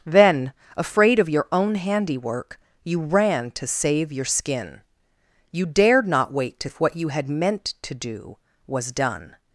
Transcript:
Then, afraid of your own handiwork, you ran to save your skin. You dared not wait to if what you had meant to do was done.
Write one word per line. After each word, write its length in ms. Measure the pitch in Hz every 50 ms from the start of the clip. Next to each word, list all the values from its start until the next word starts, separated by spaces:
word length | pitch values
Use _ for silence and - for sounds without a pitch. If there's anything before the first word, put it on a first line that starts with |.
| _
Then, 480 | 160 156 196 208 196 165 135 127 131 - _ _ _ -
afraid 440 | - 165 - - 214 208 220 247 226
of 100 | 190 160
your 180 | 151 147 - _
own 240 | 175 180 196 214 214
handiwork, 840 | 196 175 196 202 214 208 175 143 127 123 117 117 123 - _ - _ _ _ _ _ _
you 160 | 165 170 170
ran 520 | 160 151 170 202 214 208 170 127 120 120
to 160 | _ - 139
save 440 | 123 - - - 147 147 151 160 151
your 140 | 147 131 131
skin. 560 | - - - - - 139 123 101 80 65 - _ _ _ _ _ _ _ _ _ _ _ _ _ _
You 140 | - 170 185
dared 420 | 165 143 196 202 226 254 262 233
not 260 | 190 156 131 127 - 135
wait 260 | 139 131 120 - _
to 80 | -
if 140 | 135 - -
what 160 | 160 156 -
you 140 | 165 165 156
had 200 | 135 151 139 135
meant 460 | 147 151 170 196 214 - _ - - _
to 120 | - - 143
do 440 | 123 - 120 110 101 - - - _ _ _ _ _ _
was 260 | - 135 127 120 123
done. 440 | 123 143 135 123 104 85 80 110 - _ _ _